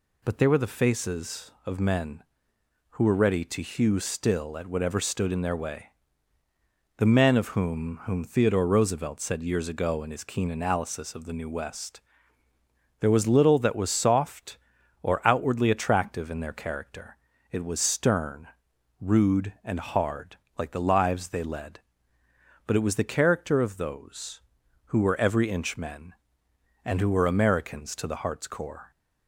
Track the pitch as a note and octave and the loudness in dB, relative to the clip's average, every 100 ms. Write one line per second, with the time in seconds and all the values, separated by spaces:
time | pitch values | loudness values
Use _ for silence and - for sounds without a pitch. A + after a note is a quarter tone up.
0 | _ _ - - C3+ D3 B2 - B2 A2+ | _ _ -6 2 4 4 0 2 2 2
1 | F#2 F2 D#2+ - - _ - F#2 G2 F2+ | -4 -6 -8 -12 -16 _ -8 0 0 0
2 | D#2 D2+ _ _ _ _ _ _ _ - | -2 -12 _ _ _ _ _ _ _ 0
3 | A2+ F#2+ G#2+ F2+ E2+ - E2+ - A#2 F#2+ | 2 4 4 2 -4 -8 -8 0 2 2
4 | - - A#2+ F2 D2+ D#2 F2+ F2+ F2+ G2 | -2 -2 -2 -2 -4 -10 -6 -2 0 -2
5 | - - G2 F2+ F2 E2+ D#2 D2 - _ | -4 -2 -2 0 -2 -4 -6 -10 -16 _
6 | _ _ _ _ _ _ _ _ _ - | _ _ _ _ _ _ _ _ _ 0
7 | G#2+ A#2+ C3+ B2 G2+ G2+ F2 D#2+ E2 E2+ | 4 6 6 4 2 -2 -2 -2 -6 -8
8 | - F2+ D#2 - A#2 G2 F2+ G#2 G#2 E2 | -6 -4 -2 2 4 4 4 4 2 -2
9 | D#2 D2+ - E2 E2+ F2 E2 D#2+ E2+ D#2+ | -8 -8 -6 -4 -2 -2 -4 -2 -2 -2
10 | D2+ D2+ - - F2+ D#2+ F2+ F2+ D#2+ - | -6 -12 -8 -4 -4 -2 -2 -2 -4 -10
11 | D#2 E2+ E2 E2 D#2+ E2 D2+ - - - | -12 -12 -10 -8 -8 -8 -8 -10 -14 -16
12 | _ _ _ _ _ _ _ _ _ _ | _ _ _ _ _ _ _ _ _ _
13 | G#2+ A2+ G#2+ B2+ D3+ D3 A#2 G#2 F#2 - | 2 2 4 6 6 4 2 0 -4 0
14 | A#2 B2 D3 - - - _ _ _ _ | 2 2 0 -10 -20 -20 _ _ _ _
15 | - F#2 A2+ B2 C#3 A#2+ A#2 A2 - G2+ | -2 2 2 2 0 2 2 2 2 2
16 | F#2 - D#2+ E2 D#2 - E2+ C#2+ - - | 2 -6 -6 -6 -6 -8 -8 -8 -10 -18
17 | - - _ _ _ F#2 E2+ E2 - - | -18 -20 _ _ _ -8 -4 -2 -2 0
18 | B2+ F#2+ D2+ C#2+ E2 _ _ _ _ _ | 2 2 -2 -12 -20 _ _ _ _ _
19 | F#2 A2 G2+ G2 G2 - - F#2+ - G2+ | 2 4 6 2 0 -12 -8 -8 -2 -2
20 | D#2 C#2+ - - _ - E2+ F2+ F2+ F#2+ | -2 -6 -14 -20 _ -8 -6 -2 2 4
21 | F2+ F2+ F2+ F2+ E2 D2+ D2+ - _ _ | 4 -2 -4 -6 -6 -8 -10 -18 _ _
22 | _ _ _ _ _ _ - G#2+ G#2+ G2+ | _ _ _ _ _ _ 0 0 2 0
23 | A2 - D#3 E3+ - C#3+ A#2 F#2+ D#2+ C#2 | -2 2 2 2 0 0 0 -2 -8 -8
24 | - - - - _ _ _ _ _ A#2 | -16 -16 -16 -16 _ _ _ _ _ 2
25 | G2 F#2 G#2+ A2+ A2+ F2+ D#2+ - D#2+ D2 | 2 2 2 2 0 -2 -6 -8 -10 -12
26 | E2+ _ _ _ _ _ _ _ A#2+ F#2 | -18 _ _ _ _ _ _ _ -4 0
27 | G2+ F#2+ F2+ F#2 A2 F2 - D2 D2 - | 2 4 4 4 4 2 -2 -14 -12 -10
28 | D#2+ D#2+ F2+ D2+ - - D2 D2 - _ | -8 -6 -6 -6 -12 -10 -10 -12 -20 _
29 | _ _ | _ _